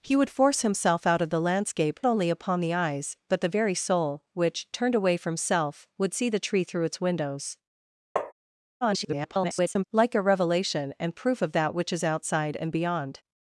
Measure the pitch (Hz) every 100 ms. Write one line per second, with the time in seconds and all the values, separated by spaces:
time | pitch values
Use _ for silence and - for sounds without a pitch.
0 | - 277 277 - 269 277 220 196 190 170
1 | 180 170 165 165 170 190 202 - 156 -
2 | 254 226 170 165 - 180 170 170 165 143
3 | - - _ 185 175 208 220 185 - 180
4 | 151 143 _ 175 170 - - - 247 233
5 | 190 175 170 165 - 180 147 - - -
6 | 190 - 240 208 - 196 175 180 165 -
7 | 180 175 143 143 - - _ _ _ _
8 | _ - - _ _ _ _ _ 233 196
9 | - 147 147 196 180 175 175 202 190 220
10 | 233 220 190 190 170 175 190 156 139 -
11 | 170 - 254 254 165 165 156 175 170 170
12 | 165 156 - 160 151 147 160 165 175 170
13 | 139 131 _ _